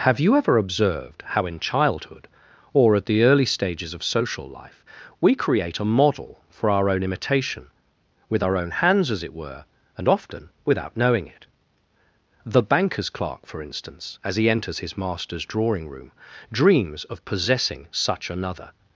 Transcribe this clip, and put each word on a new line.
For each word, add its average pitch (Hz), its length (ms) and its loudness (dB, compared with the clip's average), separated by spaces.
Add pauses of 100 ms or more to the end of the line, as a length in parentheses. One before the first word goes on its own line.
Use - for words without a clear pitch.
Have 123 180 2
you 190 160 4
ever 170 220 2
observed 90 680 -2
how 101 180 0
in 85 140 -6
childhood, - 680 -4 (460)
or 117 220 6
at 101 100 0
the 110 180 2
early 139 220 6
stages 87 480 -4
of 87 100 -12
social 113 440 -4
life, 67 360 -18 (380)
we 233 140 6
create 95 440 0
a 104 60 -2
model 131 540 2 (100)
for - 220 0
our 98 180 2
own 95 140 0
imitation, 95 640 -2 (600)
with 107 140 0
our 95 160 2
own 87 140 -2
hands 180 400 2
as 95 100 -2
it 80 140 -10
were, 73 300 -12 (300)
and 92 120 -2
often 85 420 -2 (160)
without 95 320 -2
knowing 117 300 2
it? - 180 -20 (1000)
The 117 200 4
banker's 151 480 0
clerk, - 340 -8
for - 160 -12
instance, - 640 -14
as 98 120 -2
he 110 120 4
enters 110 300 -2
his - 180 -8
master's 90 480 -6
drawing 110 420 -2
room, 67 220 -14 (420)
dreams 110 520 2
of - 200 -12
possessing 87 680 -2
such - 400 -4
another. 90 380 -6 (260)